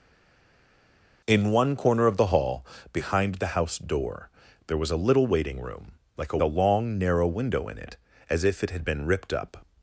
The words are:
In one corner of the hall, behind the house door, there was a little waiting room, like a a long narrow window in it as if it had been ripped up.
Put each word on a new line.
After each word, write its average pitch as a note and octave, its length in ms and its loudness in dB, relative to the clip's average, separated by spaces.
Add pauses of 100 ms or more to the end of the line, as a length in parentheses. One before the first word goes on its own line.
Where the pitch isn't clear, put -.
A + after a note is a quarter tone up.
(1200)
In G#2 280 4
one C3 240 2
corner A#2 300 4
of G2+ 100 2
the A2 100 4
hall, C2 380 0 (260)
behind G2 440 -2
the F#2 200 -6
house E2+ 240 -2
door, C2 500 -6 (380)
there D#2+ 100 -2
was E2 140 -2
a E2 60 0
little B2+ 280 4
waiting D#2 360 -2
room, A1 320 -14 (240)
like - 160 -6
a E2+ 80 -2
a D#2 80 4
long G2+ 480 2
narrow F2 300 2
window F2 400 -4
in G1+ 100 -12
it - 200 -16 (300)
as E2+ 160 -2
if G2 200 0
it G2+ 80 -4
had E2 160 -6
been D2 200 -4
ripped F#2 280 -2
up. G#1 320 -8 (180)